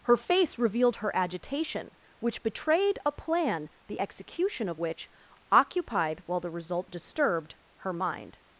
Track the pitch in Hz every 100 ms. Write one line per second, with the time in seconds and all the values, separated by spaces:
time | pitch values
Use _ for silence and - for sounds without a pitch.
0 | - 240 - 370 349 - 233 214 247 -
1 | 214 185 180 180 - 285 320 180 - -
2 | - _ 233 - - - - 330 403 -
3 | 294 - - 339 294 170 151 _ - -
4 | - - - - 381 - 196 160 165 165
5 | - - - - _ 220 277 359 - 208
6 | 160 160 - 180 170 165 165 180 - 175
7 | - - 277 170 156 - _ _ 196 170
8 | 180 143 95 - _